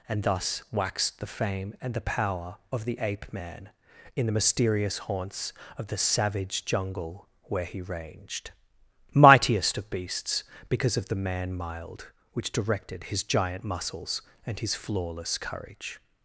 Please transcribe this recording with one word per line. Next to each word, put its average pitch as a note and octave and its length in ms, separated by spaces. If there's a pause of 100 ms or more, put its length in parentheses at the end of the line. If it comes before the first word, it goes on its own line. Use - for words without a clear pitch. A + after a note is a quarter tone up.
And G#2 160
thus F#2+ 480
waxed - 480
the G2+ 80
fame G2 540
and B2+ 120
the A#2 80
power F#2 560 (140)
of A2 140
the A#2+ 140
ape G#2 320
man F2+ 380 (460)
in B2+ 100
the A2 60
mysterious G#2+ 680
haunts - 540 (240)
of G#2+ 100
the G#2 100
savage G2+ 680
jungle F#2+ 600 (160)
where F#2 220
he F#2 180
ranged, F2+ 720 (600)
mightiest C3+ 640
of - 140
beasts - 540 (260)
because C3 280
of G#2+ 100
the A2 80
man F#2 380
mild E2+ 580 (220)
which - 180
directed G2 540
his - 180
giant F#2 420
muscles - 580 (240)
and A2 140
his A2 140
flawless E2+ 640
courage. - 600 (240)